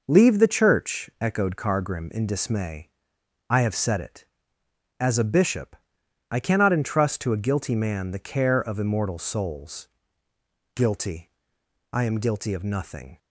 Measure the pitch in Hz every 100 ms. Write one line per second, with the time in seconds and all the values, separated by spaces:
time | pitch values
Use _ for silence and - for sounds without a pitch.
0 | - 165 240 208 220 - 214 117 - -
1 | - _ 113 - 95 92 107 98 95 85
2 | 82 110 107 101 - 107 87 76 - _
3 | _ _ _ _ _ 123 117 - - 101
4 | 73 - _ _ _ _ _ _ _ _
5 | 127 120 107 165 180 82 - - _ _
6 | _ _ _ 120 - 196 202 170 139 156
7 | 147 - 127 107 107 143 139 113 110 101
8 | 95 92 - 139 131 127 - 104 104 107
9 | 101 85 - 110 92 73 73 - - _
10 | _ _ _ _ _ _ _ - 117 101
11 | 101 85 - _ _ _ _ _ _ 120
12 | 117 110 113 107 110 92 101 101 - 69
13 | 65 80 _